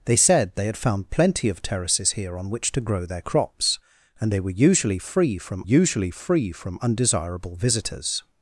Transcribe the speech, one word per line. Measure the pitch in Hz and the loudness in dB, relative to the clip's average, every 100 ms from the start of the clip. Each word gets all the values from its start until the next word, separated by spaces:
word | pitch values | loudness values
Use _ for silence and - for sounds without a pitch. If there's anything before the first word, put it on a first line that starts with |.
They | - | 2
said | 117 - 175 95 | 4 6 4 2
they | - | -2
had | 104 107 | -4 0
found | 123 101 95 | 0 0 -2
plenty | - 185 175 113 | 2 2 2 -2
of | 87 | -2
terraces | - 98 90 - - | -6 -4 -2 0 0
here | - 92 90 | -2 -6 -6
on | 95 | -6
which | 117 - | -4 -2
to | 139 | -2
grow | 110 98 | 0 -2
their | 87 87 | -2 -6
crops | - 156 117 _ - - _ _ _ _ | 0 0 0 _ -4 -4 _ _ _ _
and | 110 | 0
they | 101 | 0
were | 95 | -2
usually | 90 147 190 107 92 | 4 6 6 2 -4
free | - 190 165 92 | -2 0 0 -2
from | - 95 | -8 -10
usually | 90 139 180 113 92 | 4 4 4 0 -2
free | - - 170 101 | -4 -2 0 0
from | 82 98 87 | -6 -10 -4
undesirable | 120 110 123 101 85 87 90 | -2 0 0 0 -4 -8 -10
visitors. | 87 123 117 - - - - _ _ | -4 -2 0 -4 -8 -8 -8 _ _